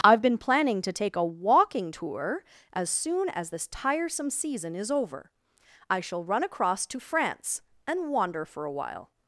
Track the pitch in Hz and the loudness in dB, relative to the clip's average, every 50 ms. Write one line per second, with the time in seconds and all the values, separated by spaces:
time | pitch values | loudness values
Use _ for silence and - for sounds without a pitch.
0 | - 202 226 226 226 247 240 214 - - 254 294 302 262 214 190 180 190 180 - | 10 10 8 8 6 2 2 2 2 2 2 4 4 2 0 0 -2 -4 -2 -2
1 | 208 202 - 175 170 170 165 165 180 202 254 330 415 - - 254 185 165 156 - | -2 -2 0 0 0 0 -2 -2 2 6 6 6 6 4 0 -4 -4 -4 -6 -6
2 | 165 156 - 117 143 180 277 381 _ _ - - _ _ - 185 180 170 - - | -6 -6 -4 -4 -4 -4 -4 -6 _ _ -20 -20 _ _ -4 -4 -2 -2 -2 -2
3 | - 311 349 370 392 370 - 175 170 165 170 165 - - - - - 269 285 320 | -2 -2 0 0 -2 -2 -2 -4 -6 -6 -8 -8 -8 -10 -10 -2 0 0 0 0
4 | 339 330 - - 294 285 - - - 311 277 208 156 165 165 180 208 220 285 285 | -2 -2 -4 -4 -4 -4 -4 -4 -4 -4 -4 -4 -4 -6 -6 -6 -4 0 0 0
5 | 247 165 147 139 - _ _ _ _ _ _ _ _ - - - - _ 190 190 | 0 -2 -8 -14 -14 _ _ _ _ _ _ _ _ -20 -20 -20 -4 _ -2 -2
6 | 165 - 185 175 170 175 202 240 349 381 - - 220 180 185 196 - _ - 254 | -2 -4 -6 -6 -2 0 0 0 0 -2 0 0 2 2 2 0 -4 _ -8 -12
7 | - - - 320 285 190 - - - - - - _ _ _ _ _ - 330 370 | -8 -2 0 0 0 0 -2 -6 -8 -8 -8 -8 _ _ _ _ _ -4 -4 -2
8 | 349 294 285 247 190 180 165 160 156 - - 151 151 147 139 139 - 60 - 87 | -2 0 0 0 0 0 -2 -6 -8 -6 -8 -8 -6 -6 -4 -6 -6 -6 -8 -12
9 | - _ _ _ _ | -14 _ _ _ _